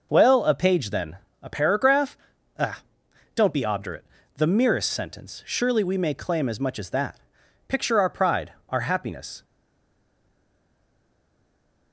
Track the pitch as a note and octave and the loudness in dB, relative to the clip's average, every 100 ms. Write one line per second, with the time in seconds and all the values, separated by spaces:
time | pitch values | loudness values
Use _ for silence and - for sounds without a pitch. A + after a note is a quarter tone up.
0 | _ D#3 A#3 C4 D3+ C#3+ F#3 F3+ G#2+ G2 | _ 6 6 6 2 2 2 2 0 -4
1 | E2 E2+ _ _ B2+ - D#3 G#3 C4 C#4 | -4 -10 _ _ -14 -2 0 2 4 4
2 | C#4 - _ _ _ - B2 F#2+ _ _ | 0 -8 _ _ _ -6 -4 -4 _ _
3 | _ _ _ - G3+ C#3 A2 G2+ G2 D#2+ | _ _ _ 2 2 2 -2 -4 -6 -10
4 | _ _ _ - D#3 G#3 B3+ C3 - - | _ _ _ -2 2 4 2 2 -2 -4
5 | G2+ - - - - - B3+ A#3+ F3+ F#3+ | -8 -10 -16 -18 -10 -2 0 0 0 0
6 | E3 C#3 - E3 C3 G#2+ C3+ A2+ F#2+ C3 | -2 -4 -4 -2 -2 -2 -4 -6 -4 -4
7 | C#3 - _ _ _ _ _ C4 - A3+ | -4 -8 _ _ _ _ _ -6 0 2
8 | F#3+ - F#3 G#2+ D#2 - _ B2+ A#2+ F#3 | 0 2 0 0 -4 -16 _ -4 -2 -4
9 | A#2 C#2+ - - _ _ _ _ _ _ | -4 -10 -14 -18 _ _ _ _ _ _
10 | _ _ _ _ _ _ _ _ _ _ | _ _ _ _ _ _ _ _ _ _
11 | _ _ _ _ _ _ _ _ _ | _ _ _ _ _ _ _ _ _